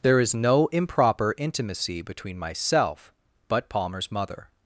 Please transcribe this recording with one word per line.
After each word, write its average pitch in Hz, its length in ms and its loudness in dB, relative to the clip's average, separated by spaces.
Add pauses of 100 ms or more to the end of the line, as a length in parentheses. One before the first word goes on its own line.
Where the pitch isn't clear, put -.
There 131 160 6
is 120 140 2
no 123 340 4
improper 123 680 2
intimacy 104 640 -6
between 90 380 -12
myself 85 720 -2 (360)
but 113 220 -2
Palmer's 92 420 -4
mother. 101 360 -6 (180)